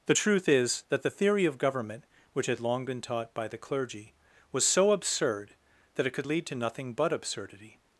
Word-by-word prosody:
The - - +6
truth 200 -5 +3
is 125 -5 +4
that 140 - 0
the - - +1
theory 200 -1 +2
of 145 -6 0
government 125 -5 -2 0.3
which - - -2
had 120 -2 -1
long 120 +2 -2
been 125 -2 -6
taught 115 -2 -5
by 115 -2 -5
the 115 - -11
clergy 120 -7 -6 0.4
was - - +2
so 195 +3 +7
absurd 110 - 0 0.4
that 145 - 0
it 130 - -1
could 145 -1 -5
lead 160 +3 -1
to 145 - -7
nothing 120 +2 -5
but - - +1
absurdity. 105 +2 -8
130 Hz, 205 wpm, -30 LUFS, 115-150 Hz, 0.4 s, so